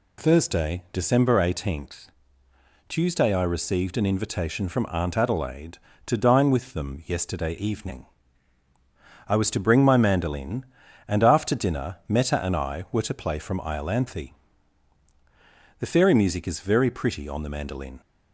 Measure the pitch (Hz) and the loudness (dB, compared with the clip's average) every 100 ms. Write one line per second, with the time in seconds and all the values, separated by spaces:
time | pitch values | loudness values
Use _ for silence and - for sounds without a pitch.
0 | _ - 156 165 - 90 78 87 - - | _ -4 4 4 4 -2 -2 -4 -6 -6
1 | - 123 123 113 87 92 107 76 71 - | 0 2 4 4 2 0 -4 -6 -8 -18
2 | - _ _ _ _ _ _ _ _ - | -20 _ _ _ _ _ _ _ _ -2
3 | 175 170 120 95 90 87 - 90 92 123 | -2 2 2 2 0 -2 -2 -2 -2 0
4 | 101 95 104 - 82 - 95 127 - 82 | 0 0 -2 -4 -4 -4 -4 -4 -4 -2
5 | 87 95 120 92 65 69 80 - _ _ | -2 0 0 0 -4 -8 -14 -18 _ _
6 | - 113 123 127 143 127 - 82 69 69 | -6 0 4 4 4 2 -2 -8 -6 -8
7 | - 85 - 85 82 82 104 101 95 65 | -6 -6 -4 -4 -4 -4 -4 -4 -8 -12
8 | - _ _ _ _ _ _ _ _ _ | -16 _ _ _ _ _ _ _ _ _
9 | - - - 107 107 110 95 123 139 127 | -20 -20 0 0 2 0 4 6 6 6
10 | 107 92 82 73 69 117 - _ - - | 4 2 0 -6 -6 -8 -10 _ -20 -20
11 | - 104 113 156 - 131 98 73 71 - | -4 4 6 4 2 -2 0 -2 -6 -12
12 | - 107 135 139 - 85 69 71 90 117 | -2 0 2 -2 0 -2 -2 -6 -4 -4
13 | - - - 78 - 92 78 76 76 113 | -4 -6 -4 -6 -6 -6 -4 -6 -2 -2
14 | 127 87 67 _ _ _ _ _ _ _ | -2 -6 -12 _ _ _ _ _ _ _
15 | _ _ _ _ _ _ _ _ 120 170 | _ _ _ _ _ _ _ _ -2 2
16 | 190 127 98 85 92 82 95 113 131 123 | 6 6 4 0 -6 -8 0 2 2 0
17 | 123 78 71 73 76 73 71 67 67 65 | -4 -4 -8 -8 -6 -6 -8 -10 -12 -14
18 | _ _ _ | _ _ _